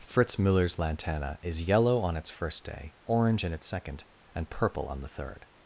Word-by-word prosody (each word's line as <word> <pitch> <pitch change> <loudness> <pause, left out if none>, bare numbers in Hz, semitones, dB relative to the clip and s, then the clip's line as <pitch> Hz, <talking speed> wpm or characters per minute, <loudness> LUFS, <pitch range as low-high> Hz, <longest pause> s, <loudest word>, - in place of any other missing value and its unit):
Fritz 125 -2 +3
Müller's 95 -3 +3
Lantana 80 -2 -3
is 85 -1 -3
yellow 115 +6 +5
on 85 -4 -1
its 80 0 -4
first - - -4
day, 75 +2 -12
orange 115 -3 +3
in 85 - -3
its 80 - -3
second, - - -5 0.3
and 80 -2 -6
purple - - -2
on 65 - -8
the 70 - -11
third. - - -12
85 Hz, 190 wpm, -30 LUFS, 80-105 Hz, 0.3 s, yellow